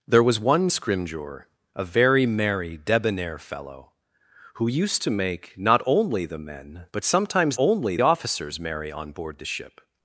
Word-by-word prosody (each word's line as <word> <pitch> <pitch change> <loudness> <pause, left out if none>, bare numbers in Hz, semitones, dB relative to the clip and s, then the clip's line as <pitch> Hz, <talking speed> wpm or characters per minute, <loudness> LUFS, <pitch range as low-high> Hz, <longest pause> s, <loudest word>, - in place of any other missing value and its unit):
There 115 0 +7
was 120 -2 +3
one 145 +11 +3
Scrimgeour, 85 - -3 0.3
a 100 - -4
very 125 +8 +4
merry 100 -7 -1
debonair 95 -2 -1
fellow, 70 -2 -13 0.6
who 115 - -1
used 170 - 0
to - - 0
make 95 -4 -4
not - - +4
only 85 - +1
the 80 -1 -10
men, 75 +3 -15
but 105 - -6
sometimes 180 - +2
only 195 - +1
officers 155 - +1
merry 75 -2 -7
on 75 0 -10
board 80 -1 -11
the - - -15
ship. - - -7
95 Hz, 155 wpm, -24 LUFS, 80-125 Hz, 0.6 s, There